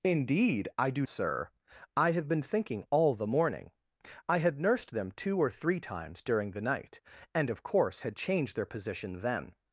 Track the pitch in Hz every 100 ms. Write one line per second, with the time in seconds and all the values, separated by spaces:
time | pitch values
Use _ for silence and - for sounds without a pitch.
0 | 190 165 127 151 240 117 92 - 135 131
1 | 135 - 90 64 78 _ _ - - -
2 | 165 170 147 160 139 214 214 107 - 147
3 | 160 110 107 135 165 78 - _ _ _
4 | - - - 175 170 139 180 247 - 110
5 | 95 - 196 196 139 - 156 180 - 90
6 | 80 85 - 110 104 98 113 123 - -
7 | - - - 165 135 104 - 196 113 -
8 | 117 - - 185 135 - 101 113 101 92
9 | 101 90 117 113 65 _ _